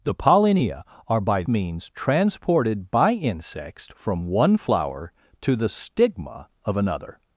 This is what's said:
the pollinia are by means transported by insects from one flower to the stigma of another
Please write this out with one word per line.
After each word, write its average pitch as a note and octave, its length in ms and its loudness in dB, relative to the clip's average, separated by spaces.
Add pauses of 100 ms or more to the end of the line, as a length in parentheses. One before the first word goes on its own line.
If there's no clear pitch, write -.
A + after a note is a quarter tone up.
the - 120 -2
pollinia F3+ 640 2 (260)
are A2+ 140 0
by G2 240 0
means F2+ 440 -2
transported C3+ 1000 0
by D3+ 220 4
insects F2 840 -6
from F2 360 -4
one C#3 260 4
flower D#2+ 560 -2 (300)
to C3 140 2
the A2 120 -2
stigma A#2+ 800 -2 (160)
of G2+ 140 -2
another F#2 420 -4 (160)